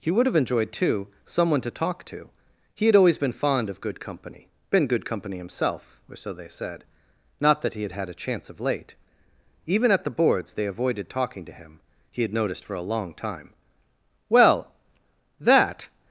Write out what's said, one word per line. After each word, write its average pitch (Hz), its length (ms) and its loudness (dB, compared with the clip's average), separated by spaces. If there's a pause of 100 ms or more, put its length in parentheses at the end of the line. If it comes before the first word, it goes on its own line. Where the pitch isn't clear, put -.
He - 80 -2
would 208 160 2
have 233 100 0
enjoyed, 120 360 2
too, 113 360 -2 (180)
someone 165 360 2
to 120 100 -6
talk - 340 -4
to. 87 240 -14 (440)
He 214 140 0
had 220 80 10
always 185 240 8
been 135 120 0
fond 127 380 0
of 98 120 -10
good 104 180 -6
company - 480 -12 (240)
been 170 160 2
good 117 180 0
company 98 300 -8
himself, 90 640 -6 (100)
or - 60 -14
so - 160 -10
they 87 160 -12
said 87 380 -12 (560)
not 147 200 2
that 117 120 -4
he 107 100 -10
had 98 80 -6
had 95 160 -8
a 87 60 -14
chance - 360 -10
of 85 120 -16
late. 113 340 -6 (720)
Even 220 240 2
at 190 140 0
the 131 120 -4
Boards 117 360 2
they 107 120 -4
avoided 104 440 -4
talking 120 340 -6
to 80 80 -14
him, 80 300 -20 (280)
he - 120 -6
had 104 120 -2
noticed 107 300 -2
for 101 120 -8
a 90 60 -6
long 95 320 -4
time. 85 400 -10 (760)
Well! 190 420 4 (680)
that 147 480 2 (220)